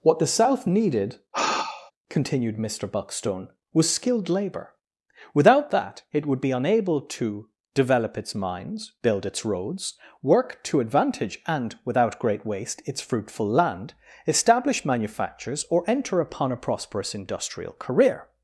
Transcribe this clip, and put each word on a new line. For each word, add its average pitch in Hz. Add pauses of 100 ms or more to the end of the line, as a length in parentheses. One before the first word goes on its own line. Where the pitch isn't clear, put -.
What 160
the 156
South 247
needed, 175 (920)
continued 120
Mister 110
Buckstone, 95 (260)
was 160
skilled 220
labor. 190 (640)
Without 240
that 98
it 151
would 131
be 135
unable 165
to 107 (240)
develop 123
its -
mines, 98 (100)
build 101
its -
roads, 107 (240)
work 220
to 147
advantage 123
and 139 (100)
without 120
great 104
waste 98
its -
fruitful 107
land, 117 (340)
establish 240
manufactures 117
or 170
enter 233
upon 139
a 120
prosperous -
industrial 90
career. - (160)